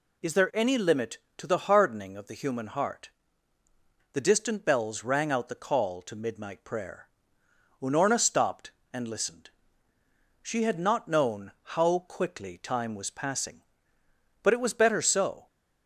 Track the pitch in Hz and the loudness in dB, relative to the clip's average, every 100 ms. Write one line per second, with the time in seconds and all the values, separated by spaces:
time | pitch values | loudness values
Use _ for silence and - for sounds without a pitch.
0 | _ _ 170 196 185 208 233 262 180 143 | _ _ -2 2 2 2 0 2 4 2
1 | 113 - _ - 147 180 - 202 180 107 | 0 -8 _ -18 -2 -2 6 6 6 0
2 | 95 101 104 113 143 120 107 143 120 - | -12 -14 -14 -6 -4 -4 -6 -4 -4 -6
3 | - _ _ _ _ _ _ _ _ _ | -18 _ _ _ _ _ _ _ _ _
4 | _ 143 147 214 - 214 - 131 110 107 | _ -2 2 2 2 -4 0 0 0 -6
5 | 113 139 151 131 - - - 139 98 90 | -2 0 0 -2 -4 -12 -2 0 0 -6
6 | - 107 113 107 104 95 - 113 90 - | -12 -8 -8 -8 -12 -14 -8 -8 -8 -14
7 | - _ _ _ _ _ _ _ 135 147 | -20 _ _ _ _ _ _ _ -2 2
8 | 196 233 - 147 107 - - _ _ 127 | 4 4 2 2 0 -2 -18 _ _ -10
9 | 117 110 - 80 - _ _ _ _ _ | -8 -6 -8 -10 -20 _ _ _ _ _
10 | _ _ _ _ - 233 226 170 185 226 | _ _ _ _ -6 -2 0 0 0 0
11 | - 156 127 104 98 _ - - 170 175 | 2 2 2 -2 -12 _ -8 2 2 2
12 | - - 175 - 95 - - 123 117 104 | -4 -6 -6 -4 -14 -12 -6 -4 -4 -6
13 | 98 - 139 131 - - _ _ _ _ | -10 -8 -8 -6 -8 -12 _ _ _ _
14 | _ _ _ _ 202 240 240 - 226 202 | _ _ _ _ 2 2 0 4 4 4
15 | - 190 180 - _ _ _ _ | 2 2 0 -4 _ _ _ _